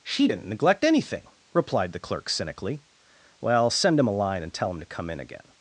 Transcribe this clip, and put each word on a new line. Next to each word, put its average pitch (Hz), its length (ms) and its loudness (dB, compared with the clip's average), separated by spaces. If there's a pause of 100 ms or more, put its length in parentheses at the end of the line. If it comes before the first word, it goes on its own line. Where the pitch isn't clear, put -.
"She - 240 2
didn't 120 240 0
neglect 160 360 2
anything," 302 420 0 (260)
replied 104 400 0
the - 60 -10
clerk - 300 -6
cynically. 98 520 -6 (600)
"Well, 117 300 4
send 165 280 4
him 131 80 4
a 107 40 0
line 98 320 0
and 80 100 -10
tell 101 180 -4
him 87 80 -8
to 76 60 -12
come 87 240 -8
in 78 120 -8
again. - 260 -16 (140)